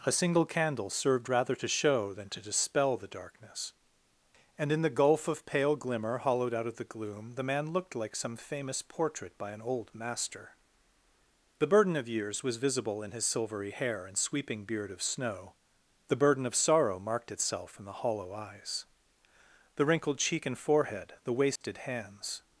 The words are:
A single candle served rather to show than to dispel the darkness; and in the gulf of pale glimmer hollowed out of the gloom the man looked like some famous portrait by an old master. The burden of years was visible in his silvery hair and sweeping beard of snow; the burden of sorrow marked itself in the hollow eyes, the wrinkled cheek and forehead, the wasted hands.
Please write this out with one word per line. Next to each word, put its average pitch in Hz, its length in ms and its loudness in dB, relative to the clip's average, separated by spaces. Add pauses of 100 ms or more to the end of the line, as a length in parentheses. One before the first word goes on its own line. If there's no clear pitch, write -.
A 135 80 4
single 170 340 6
candle 147 440 0
served 127 400 2
rather 127 280 2
to 117 120 -4
show 113 460 2
than 98 160 -12
to - 100 -10
dispel 127 560 2
the 98 120 -10
darkness; - 680 -12 (840)
and 147 140 0
in 156 80 2
the 151 160 2
gulf 147 320 6
of 156 160 -2
pale 147 320 2
glimmer 120 400 -2
hollowed 123 380 2
out 113 120 -2
of 117 100 -4
the 113 100 -8
gloom 107 460 -8
the 127 120 -6
man 147 300 -2
looked 180 200 -2
like 110 220 -4
some 117 220 -6
famous 139 440 -8
portrait - 560 -4
by 104 140 -8
an 107 80 -12
old 117 320 -4
master. 110 640 -8 (1040)
The 156 80 4
burden 185 320 6
of 120 100 -4
years 104 340 -2
was 123 140 0
visible 113 460 0
in 101 100 -8
his 113 140 -4
silvery 104 480 -2
hair 110 340 -4
and 98 100 -14
sweeping 120 500 -2
beard 104 260 -4
of 90 100 -8
snow; 95 540 -4 (540)
the 127 120 2
burden 139 240 4
of 117 80 -4
sorrow 131 460 4
marked 110 320 -4
itself - 480 -6
in 101 60 -14
the 98 200 -8
hollow 101 280 -2
eyes, 101 520 -8 (920)
the 143 80 4
wrinkled 151 340 2
cheek - 260 -2
and 127 140 -4
forehead, 135 560 0 (100)
the 123 80 -2
wasted 131 460 0
hands. 104 640 -8 (180)